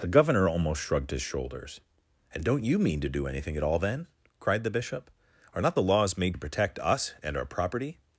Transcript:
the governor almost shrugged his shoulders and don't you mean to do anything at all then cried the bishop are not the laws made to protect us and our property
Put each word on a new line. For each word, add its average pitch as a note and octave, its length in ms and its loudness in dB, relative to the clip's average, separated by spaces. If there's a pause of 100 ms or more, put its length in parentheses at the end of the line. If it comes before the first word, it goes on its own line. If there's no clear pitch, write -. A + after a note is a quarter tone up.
the F#2 60 -4
governor A#2 420 6
almost E2 320 0
shrugged C#2 300 -2
his C2+ 100 -4
shoulders B1+ 600 -8 (500)
and - 100 -8
don't A#2+ 220 2
you C#3+ 140 2
mean E2+ 240 2
to D2 80 -2
do C#2 160 -2
anything C#2 320 -4
at D2 40 -2
all D2+ 160 2
then A2+ 280 -2 (340)
cried G#2+ 240 0
the A2+ 60 0
bishop - 400 -6 (440)
are E2+ 60 -4
not C#3+ 160 0
the - 80 2
laws G2 340 4
made F2+ 200 0
to - 60 -8
protect - 420 -4
us F2+ 420 0
and D2 140 -4
our C2 80 -2
property A#2+ 540 -4 (200)